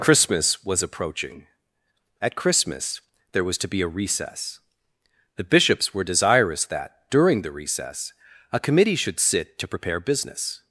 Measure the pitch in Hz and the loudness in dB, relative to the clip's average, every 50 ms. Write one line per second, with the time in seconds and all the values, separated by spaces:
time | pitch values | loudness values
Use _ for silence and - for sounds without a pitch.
0 | - - 156 - - - 104 82 78 - - - _ 98 95 90 90 - - - | 6 6 6 6 6 2 2 0 0 0 -2 -2 _ -2 -2 0 -2 -4 -4 -6
1 | 92 80 - - - - - 73 - _ _ _ _ _ _ _ _ _ _ _ | -6 -6 -4 -8 -10 -10 -12 -18 -20 _ _ _ _ _ _ _ _ _ _ _
2 | _ _ _ _ 101 101 - - - 180 175 - - - 71 65 - - - - | _ _ _ _ -4 -4 -4 0 0 2 2 2 0 -2 -6 -6 -6 -8 -8 -10
3 | _ _ _ _ _ _ - 98 90 92 90 - - 87 - 98 90 85 80 95 | _ _ _ _ _ _ -2 0 0 0 -2 -4 -4 -4 -2 -2 -2 -2 -2 -4
4 | 101 95 - - 85 - - - - - - - _ _ _ _ _ _ _ _ | -4 -2 -4 -4 -6 -8 -10 -10 -12 -12 -12 -16 _ _ _ _ _ _ _ _
5 | _ _ _ _ _ _ _ - 95 - 151 175 - - - - - - - 98 | _ _ _ _ _ _ _ -10 0 4 4 4 6 4 2 0 0 -4 -4 -4
6 | 92 82 90 85 98 101 120 127 113 87 78 - - - 82 73 69 - _ _ | -4 0 0 2 4 6 6 6 4 2 0 -4 -6 -4 -4 -8 -8 -10 _ _
7 | _ _ - 139 165 190 156 107 - 78 71 73 73 73 - - 65 64 71 - | _ _ 2 4 4 4 4 2 -2 -6 -10 -8 -8 -6 -6 -6 -6 -10 -10 -12
8 | - - _ _ _ - - - _ _ - 120 - - 143 170 208 226 185 147 | -12 -12 _ _ _ -20 -20 -20 _ _ -4 -4 0 2 4 4 4 4 2 -2
9 | - 104 85 - - - - 90 78 - _ - - - - 87 - 95 85 87 | -2 -4 -2 0 0 2 2 0 -2 -4 _ -12 -8 -8 -8 -6 -4 -4 -4 -2
10 | 87 135 - - - 69 - - - - - - _ _ | 0 -2 -2 -2 -2 -8 -8 -8 -8 -8 -8 -12 _ _